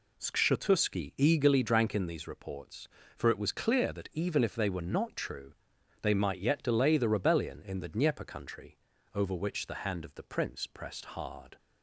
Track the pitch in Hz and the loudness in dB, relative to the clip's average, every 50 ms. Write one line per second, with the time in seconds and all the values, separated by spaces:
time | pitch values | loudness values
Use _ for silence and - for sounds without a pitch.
0 | _ _ _ _ - - - - - - 135 - - - 196 - - - - 92 | _ _ _ _ -10 -4 -2 0 2 2 2 0 4 2 2 2 2 0 0 -4
1 | 76 73 _ - 139 160 165 156 139 143 139 135 117 - 117 110 113 107 - 101 | -4 -4 _ 4 4 6 6 6 6 6 6 4 4 4 4 4 4 4 2 0
2 | 95 85 85 78 - - 76 _ - 80 71 71 69 _ - - - - _ - | 0 0 -4 -6 -8 -10 -12 _ -8 -8 -8 -8 -10 _ -16 -18 -18 -18 _ -20
3 | - - - - - 117 113 95 104 - - - - 226 254 269 190 85 80 85 | -20 -20 -6 2 2 2 4 4 -2 -4 -4 -2 0 2 2 2 2 0 -2 -6
4 | 80 - _ 156 170 180 156 147 120 104 - 113 110 104 90 90 85 87 104 185 | -12 -8 _ -4 -2 2 2 2 2 2 2 0 0 0 0 -2 -2 0 0 0
5 | 226 165 - - - - 73 69 67 69 76 _ _ _ _ _ _ _ _ _ | -2 -2 -6 -8 -8 -8 -8 -10 -10 -14 -20 _ _ _ _ _ _ _ _ _
6 | - 107 104 98 104 98 95 90 95 117 147 - - 123 117 113 131 151 160 139 | 0 2 2 4 2 0 0 0 0 -2 -2 0 0 0 2 4 4 4 4 4
7 | 120 110 107 98 98 151 170 143 87 71 67 73 95 101 95 95 - - 80 110 | 4 2 2 2 4 2 2 2 0 -2 -8 -10 -8 -6 -4 -4 -4 -4 0 2
8 | 139 156 143 - 101 - - 78 71 69 - - 71 73 _ _ _ _ _ _ | 0 2 0 -2 -10 -10 -10 -10 -10 -10 -12 -14 -16 -18 _ _ _ _ _ _
9 | _ _ - 101 101 90 95 85 95 104 - - - - 87 - - 101 92 87 | _ _ 0 0 0 0 0 -2 -2 -4 -4 -6 -8 -8 -8 -4 -4 -4 -4 -4
10 | 78 78 _ - - _ - - 151 - - - - - _ - - 76 - - | -6 -8 _ -14 -12 _ -2 -2 -2 -2 -4 -10 -12 -10 _ -10 -10 -10 -10 -10
11 | - - - - 76 69 69 69 67 67 - _ _ _ _ _ | -12 -10 -8 -8 -8 -6 -8 -12 -16 -18 -20 _ _ _ _ _